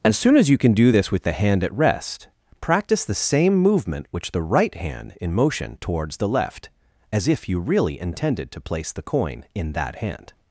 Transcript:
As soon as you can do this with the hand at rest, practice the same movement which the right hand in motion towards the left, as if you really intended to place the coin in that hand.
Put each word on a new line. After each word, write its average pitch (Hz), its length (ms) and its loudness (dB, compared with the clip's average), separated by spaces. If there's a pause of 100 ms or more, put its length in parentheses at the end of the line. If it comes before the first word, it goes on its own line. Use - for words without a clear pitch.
As 110 140 4
soon 262 180 6
as 202 140 6
you 139 80 6
can 117 160 4
do 117 180 6
this 104 220 4
with 95 140 -2
the 85 80 0
hand 98 320 2
at 87 100 -6
rest, - 560 -2 (320)
practice 202 420 0
the 104 120 -6
same 175 420 2
movement 170 540 0
which - 220 -8
the 87 100 -2
right 113 320 0
hand 62 480 -10
in 87 100 -2
motion 104 480 -2
towards 80 380 -6
the 101 100 -2
left, - 400 -4 (420)
as 101 160 -2
if - 220 -2
you 90 100 0
really 101 400 0
intended 90 520 -4
to - 100 -14
place 165 320 -6
the - 80 -8
coin 90 540 -4
in 78 180 -4
that 71 240 -6
hand. - 380 -10 (160)